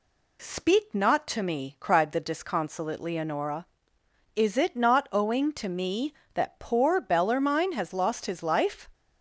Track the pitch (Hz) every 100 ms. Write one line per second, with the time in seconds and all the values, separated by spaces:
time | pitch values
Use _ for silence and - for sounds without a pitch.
0 | _ _ _ _ - - - 403 - 202
1 | 202 294 - 226 185 151 135 - - 175
2 | 151 160 156 156 - 170 156 - 156 -
3 | 170 165 156 147 147 151 175 _ _ _
4 | _ _ _ - 214 220 359 240 233 262
5 | 269 208 208 247 294 294 202 180 185 202
6 | 294 _ _ - - _ - 233 277 359
7 | 233 170 190 254 285 294 381 277 175 185
8 | 185 240 - 175 160 170 392 - - -
9 | _ _